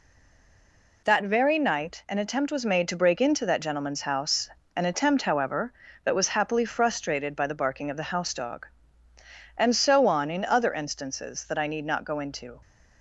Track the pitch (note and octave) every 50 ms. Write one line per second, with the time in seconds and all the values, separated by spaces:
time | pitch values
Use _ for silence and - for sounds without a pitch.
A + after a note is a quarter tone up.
0 | _ _ _ _ _ _ _ _ _ _ _ _ _ _ _ _ _ _ _ _
1 | _ G#3+ G#3 F3 G3+ G3 G#3 A#3 C4 C#4+ D#4 D#4+ C#4+ G3+ D#3 D3 D3+ E3+ - -
2 | _ - G3+ G3+ G#3 G3+ - C4 D4 C#4+ D4+ C#4 A#3+ A3 F#3 F3+ F3 - F#3 E3+
3 | F3+ F3 F3 - B3 C#4+ D4+ - B3 F#3 D#3 - D3+ D#3 D3 D3 C#3+ C#3+ C#3+ -
4 | - D3 C#3 C3+ C#3+ - - - - - - _ _ _ _ - F3+ F3+ F3 -
5 | C#4 D4 C#4+ B3+ - F#3+ D#3 C#3+ C3+ C3 C#3+ D3+ G#3+ B3 _ - - - - -
6 | _ - - F3+ F#3+ A3+ - A3 G3+ - A#3 A#3 A#3+ A3 - - A#3 A#3 - -
7 | - F#3 D3+ C#3 C#3+ C#3+ D3 - C#3+ C#3 D3+ D3+ C#3+ C3 C3+ - C#3+ C#3+ C3+ D3+
8 | D3+ - F#3 F3+ F3 - - - B2 A#2 - - - - _ _ _ _ _ _
9 | _ _ _ - - - - - - - - - A3 A#3+ A#3 - - D4 C#4 C#4
10 | C4 G#3 E3 D3 C#3+ D3+ E3 F3+ G3+ - - B3 A#3+ - - D#3 D3 D3 - -
11 | C#3+ C3+ C3+ - - B2+ B2+ - - - D#3+ D#3 D3+ D3+ D#3 D#3 D3 D#3 D3+ -
12 | - - D3+ D3 C#3+ C#3+ C3+ - B2 A#2+ A#2+ A#2 - _ _ _ _ _ _ _